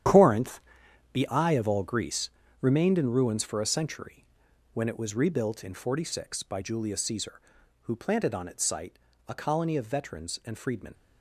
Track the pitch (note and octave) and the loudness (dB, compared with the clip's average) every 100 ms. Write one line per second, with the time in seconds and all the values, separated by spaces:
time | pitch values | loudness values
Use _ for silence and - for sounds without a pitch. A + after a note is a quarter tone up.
0 | - G3 F3 G#2+ B2 - - - - - | 10 10 10 6 -2 -8 -20 -20 -20 -20
1 | _ C3+ - C3 E3+ C#3 G#2+ G2+ F2+ A#2 | _ -4 0 2 2 2 2 0 0 -2
2 | D#2 - - _ _ _ C3 C#3+ F3+ F#3 | -2 -6 -8 _ _ _ 2 4 4 2
3 | C3 B2 B2 G#2+ - G#2+ G#2+ - D#3+ - | 2 2 2 0 -2 -4 -2 -2 -4 -8
4 | - - _ _ _ _ _ - A2+ A2 | -14 -18 _ _ _ _ _ -4 -2 -2
5 | A2+ G#2+ F3 C#3+ A2 A2+ F#2+ F2+ B2 C#3+ | -4 0 0 2 -2 -4 -12 -8 -4 -4
6 | D#3 - - - - G2 G2 A2+ G#2+ F#2+ | -4 -8 -8 -12 -8 -8 -4 -4 -4 -4
7 | - G#2+ - - _ _ _ _ - A#2 | -4 -6 -8 -12 _ _ _ _ -8 -6
8 | - A3+ F3+ G2+ F2+ - - D#2+ F2 _ | -2 0 0 -4 -10 -4 -4 -4 -8 _
9 | _ _ - A2 - D#3 E3 D#3 A2 C#3 | _ _ -14 -6 -2 0 0 -2 -2 -6
10 | - D#2+ D#2+ - - A2 - A#2 C#2 - | -6 -12 -10 -10 -10 -6 -6 -6 -10 -20
11 | _ _ | _ _